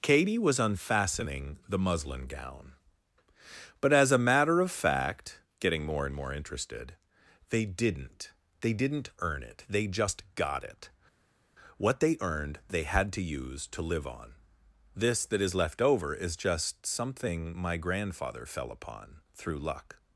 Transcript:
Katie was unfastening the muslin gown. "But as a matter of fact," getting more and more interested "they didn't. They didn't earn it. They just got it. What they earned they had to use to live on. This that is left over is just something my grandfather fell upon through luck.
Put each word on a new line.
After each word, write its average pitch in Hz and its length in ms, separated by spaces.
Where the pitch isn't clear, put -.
Katie 185 380
was 151 200
unfastening 92 1000
the 98 80
muslin 71 480
gown. 65 460
"But 139 120
as 139 180
a 135 60
matter 143 420
of 185 120
fact," - 720
getting 80 260
more 73 220
and 69 80
more 69 180
interested - 640
"they 113 140
didn't. 90 680
They 117 120
didn't 135 460
earn 76 240
it. - 260
They 104 160
just 101 380
got 71 300
it. - 260
What 117 240
they 156 180
earned 76 480
they 82 180
had 98 300
to 104 60
use 69 460
to - 160
live 80 240
on. 60 260
This 120 300
that 101 160
is 92 120
left 87 280
over 101 320
is 85 200
just - 520
something 87 720
my 87 200
grandfather 82 680
fell 60 240
upon 53 520
through 78 260
luck. - 400